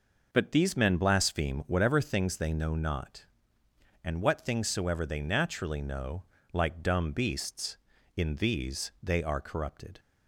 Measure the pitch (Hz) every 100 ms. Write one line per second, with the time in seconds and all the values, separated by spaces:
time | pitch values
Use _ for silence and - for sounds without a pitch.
0 | _ _ _ 127 - 147 185 135 107 90
1 | 95 98 - - 71 67 - 90 110 151
2 | 139 104 92 - 80 80 78 80 78 69
3 | - - - _ _ _ _ _ _ _
4 | - 82 113 156 - 117 107 - 90 82
5 | 76 76 73 113 165 - 82 76 71 67
6 | 65 82 - _ _ 87 82 82 85 90
7 | 82 71 123 82 - - - - _ _
8 | _ - 82 71 113 90 64 67 - _
9 | - 85 76 71 - 82 73 - - 90
10 | _ _